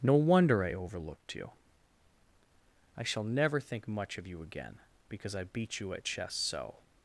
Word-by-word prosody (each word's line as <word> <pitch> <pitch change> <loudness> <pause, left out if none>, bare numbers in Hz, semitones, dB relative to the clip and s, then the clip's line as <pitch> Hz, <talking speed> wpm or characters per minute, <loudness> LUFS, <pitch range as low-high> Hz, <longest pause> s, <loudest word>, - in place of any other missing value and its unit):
No 135 +3 +8
wonder 155 - +8
I 90 - -1
overlooked 85 -5 -8
you. - - -10 1.5
I - - -6
shall 110 - -1
never 145 +6 +3
think 120 -5 -8
much 105 -2 -4
of 95 - -11
you 85 -2 -11
again, 80 - -11 0.3
because 105 -1 -8
I 95 - -4
beat 110 +5 -5
you 95 -2 -6
at - - -8
chess - - -3
so." - - -1
105 Hz, 170 wpm, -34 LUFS, 90-135 Hz, 1.5 s, No